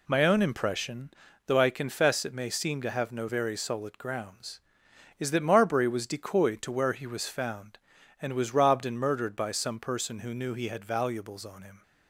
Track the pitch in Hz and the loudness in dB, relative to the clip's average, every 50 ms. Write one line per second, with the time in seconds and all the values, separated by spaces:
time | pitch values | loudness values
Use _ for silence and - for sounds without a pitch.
0 | _ - 139 135 147 170 196 214 208 151 120 - - 104 92 - - - 120 120 | _ 2 4 6 6 6 6 6 4 2 0 0 0 0 0 -2 -6 -8 -8 -12
1 | 135 139 _ _ - - _ _ _ - 135 131 131 127 127 - 147 131 - - | -12 -14 _ _ -20 -20 _ _ _ 2 6 6 6 4 4 -2 -6 -6 2 4
2 | 160 147 127 - - 151 127 127 127 117 - - - 160 147 139 120 117 107 123 | 4 4 4 2 -4 -6 -6 -6 -6 -4 -4 -4 -4 -4 -4 -2 -4 -4 -2 -2
3 | 117 110 123 117 113 110 120 120 117 113 107 104 - - 120 107 107 104 - _ | -4 -4 -4 -8 -6 -2 -2 -2 -2 -2 -4 -4 -4 -4 -4 -6 -6 -10 -12 _
4 | - 127 131 123 104 98 92 _ - - - - _ _ _ _ _ _ _ - | -8 -6 -6 -6 -8 -10 -16 _ -16 -16 -16 -16 _ _ _ _ _ _ _ -20
5 | - - _ _ 156 139 147 165 151 156 185 220 226 170 151 131 123 120 120 123 | -20 -20 _ _ -4 0 0 0 4 6 6 6 6 6 4 4 4 4 2 0
6 | 117 - - 147 - - - 196 165 120 110 107 - 131 120 127 135 131 123 131 | -2 -4 -6 -6 -6 0 2 4 4 4 2 -2 -8 -6 -2 -2 -2 -2 -2 -4
7 | 139 120 120 110 - - - - 127 117 107 101 98 107 - - _ _ _ _ | -8 -10 -8 -8 -8 -6 -6 -6 -6 -6 -6 -10 -14 -20 -20 -20 _ _ _ _
8 | - _ _ _ 156 135 127 127 123 113 120 143 139 139 135 127 127 127 117 120 | -20 _ _ _ -8 -4 -2 -2 -2 2 4 6 6 6 6 4 0 -6 -4 0
9 | 127 143 143 120 120 107 104 - 107 107 104 - - 127 113 113 - - 127 117 | 0 0 0 0 -2 -4 -2 -2 -4 -2 -2 -4 -4 -4 -6 -6 -6 -4 -4 -4
10 | - - 120 104 101 120 117 123 127 127 120 120 120 107 113 110 101 104 113 113 | -4 -6 -8 -8 -8 -8 -6 -6 -6 -6 -4 -4 -4 -4 -6 -8 -6 -4 -2 0
11 | 123 127 117 110 101 107 101 98 - 104 95 95 95 98 98 98 _ _ _ _ | 0 0 -2 -4 -8 -10 -12 -12 -12 -14 -14 -16 -18 -20 -20 -20 _ _ _ _
12 | _ | _